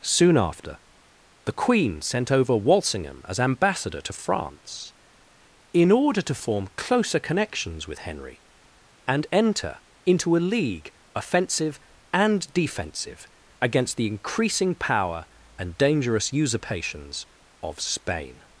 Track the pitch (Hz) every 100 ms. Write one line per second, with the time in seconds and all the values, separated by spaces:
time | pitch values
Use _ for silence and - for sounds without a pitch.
0 | - - 175 151 87 - - 71 - -
1 | _ _ _ _ - - - 233 131 78
2 | - 123 123 135 131 117 107 190 - 104
3 | 73 65 - 95 127 127 196 185 98 78
4 | - - - 196 - 71 - - - _
5 | _ _ _ _ _ _ _ 175 175 226
6 | 294 208 - 135 - 104 95 - - 233
7 | - 156 - 170 214 - - 80 76 76
8 | - 73 65 - _ _ _ _ _ _
9 | - 139 147 185 220 202 80 - _ _
10 | - 180 175 170 175 233 139 85 - _
11 | _ 107 - 180 185 - 156 143 - -
12 | _ 175 214 208 - 180 156 - 80 -
13 | - - - - _ - 123 131 123 -
14 | 110 104 - - 220 - 185 170 - 113
15 | 92 82 - - - - 90 82 143 151
16 | 123 110 - 143 147 113 - 95 - 76
17 | 71 - - _ _ _ 80 80 - -
18 | - 85 67 62 - -